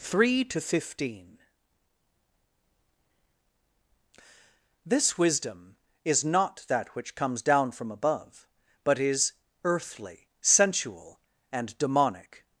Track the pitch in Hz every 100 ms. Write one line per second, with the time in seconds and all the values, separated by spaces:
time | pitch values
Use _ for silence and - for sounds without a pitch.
0 | - 180 240 254 254 165 - 170 - -
1 | 135 104 90 - _ _ _ _ _ _
2 | _ _ _ _ _ _ _ _ _ _
3 | _ _ _ _ _ _ _ _ _ _
4 | _ - - - _ _ _ _ 165 269
5 | - - 170 147 120 92 90 _ _ _
6 | 165 143 151 180 196 - - 123 - -
7 | - - 139 120 - 143 127 - 117 104
8 | 151 135 - - _ _ _ _ - 135
9 | 139 135 - _ _ _ 175 175 - -
10 | 98 85 _ _ - - 202 180 123 87
11 | 82 - _ _ _ 127 117 - 139 139
12 | 135 90 - - _ _